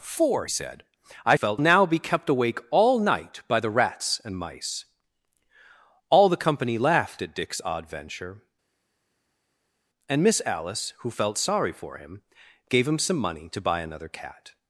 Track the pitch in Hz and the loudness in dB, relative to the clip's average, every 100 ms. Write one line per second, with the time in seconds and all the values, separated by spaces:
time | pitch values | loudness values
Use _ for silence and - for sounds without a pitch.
0 | - - 311 135 80 - 65 - _ _ | -12 0 2 2 -4 -6 -8 -14 _ _
1 | _ - 117 143 107 107 156 180 185 160 | _ -6 2 2 2 2 6 6 6 0
2 | - 165 - 127 120 - - 160 233 247 | 0 -2 2 2 2 -2 0 4 4 4
3 | 208 98 82 - _ 113 110 113 110 - | 2 0 -4 -20 _ 0 2 2 2 0
4 | - - 113 92 85 67 - - - _ | -6 -6 -6 -8 -8 -10 -12 -12 -14 _
5 | _ _ _ _ _ _ - _ _ _ | _ _ _ _ _ _ -20 _ _ _
6 | _ 165 196 175 165 147 120 117 139 165 | _ 6 6 4 0 0 -2 0 2 2
7 | 104 - 87 78 85 - 90 82 80 76 | 0 -8 -8 -6 -8 -6 -6 -6 -8 -14
8 | 76 - 90 101 _ _ _ _ _ _ | -12 -14 -14 -16 _ _ _ _ _ _
9 | _ _ _ _ _ _ _ _ _ _ | _ _ _ _ _ _ _ _ _ _
10 | - 139 202 214 - 87 82 107 - - | -4 2 4 2 -2 -4 -6 -8 -10 -8
11 | 120 - 104 107 - 202 113 - 78 69 | -10 -2 -2 -2 -2 0 -2 -6 -14 -14
12 | 71 98 _ _ - _ _ 123 127 156 | -16 -18 _ _ -20 _ _ 0 2 -2
13 | - 175 95 80 80 - 92 85 80 78 | 0 0 -2 -4 -10 -4 -2 -2 -4 -10
14 | 80 - 69 - - _ | -14 -14 -16 -18 -20 _